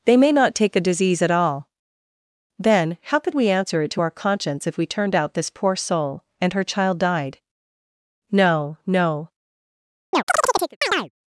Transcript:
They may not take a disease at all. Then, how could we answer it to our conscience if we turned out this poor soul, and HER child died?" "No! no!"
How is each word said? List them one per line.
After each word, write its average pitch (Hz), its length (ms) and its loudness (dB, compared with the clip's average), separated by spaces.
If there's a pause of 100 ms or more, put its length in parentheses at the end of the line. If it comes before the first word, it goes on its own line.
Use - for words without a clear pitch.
They 240 120 6
may 277 140 6
not 277 240 2
take 214 200 0
a 190 60 2
disease 180 400 0
at 170 100 0
all. 165 360 -2 (880)
Then, 185 460 2
how 294 160 -2
could 320 160 -4
we 247 140 2
answer 185 320 0
it 151 100 -4
to - 100 -2
our 165 120 0
conscience - 560 -4
if 165 100 -6
we 165 100 -2
turned 202 280 -2
out 151 180 0
this - 160 -4
poor 190 260 -2
soul, 147 480 -4 (180)
and 180 120 0
HER 196 100 -2
child 190 360 -2
died?" 165 400 -2 (920)
"No! 160 540 2
no!" 170 440 -2 (2000)